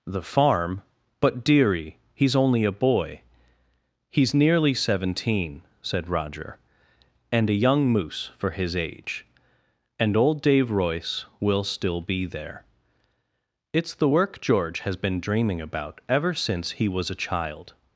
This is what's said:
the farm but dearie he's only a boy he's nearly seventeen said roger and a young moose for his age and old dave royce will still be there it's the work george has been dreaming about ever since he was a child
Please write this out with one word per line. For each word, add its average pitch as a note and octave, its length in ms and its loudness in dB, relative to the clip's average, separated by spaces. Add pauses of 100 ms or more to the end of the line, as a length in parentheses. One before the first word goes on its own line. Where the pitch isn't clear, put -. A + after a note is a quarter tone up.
the F#2 160 -4
farm G2 600 2 (380)
but B2+ 240 0
dearie G2 540 2 (180)
he's C3+ 200 2
only B2+ 300 4
a G2+ 60 2
boy F#2+ 500 0 (920)
he's C3+ 220 2
nearly D3+ 400 4
seventeen F#2 920 -2 (180)
said F2 280 -6
roger D2+ 500 -4 (720)
and A2+ 180 2
a G#2 40 2
young C3 380 2
moose F#2 460 -2
for F#2+ 140 -2
his F2 240 -4
age - 520 -8 (720)
and G#2+ 160 2
old C#3 260 2
dave C3+ 300 2
royce E2+ 540 -2 (140)
will G2+ 240 2
still F2 380 -4
be F#2 240 -4
there D#2+ 400 -12 (1080)
it's E3 200 -4
the D3+ 160 2
work F3 320 2
george F2+ 420 0
has G2 140 -4
been F#2 240 -2
dreaming G#2 400 0
about D#2 480 -8
ever D3 260 0
since F2 380 -4
he A2 160 -2
was F#2 220 -2
a F2+ 60 -6
child E2 580 -6 (240)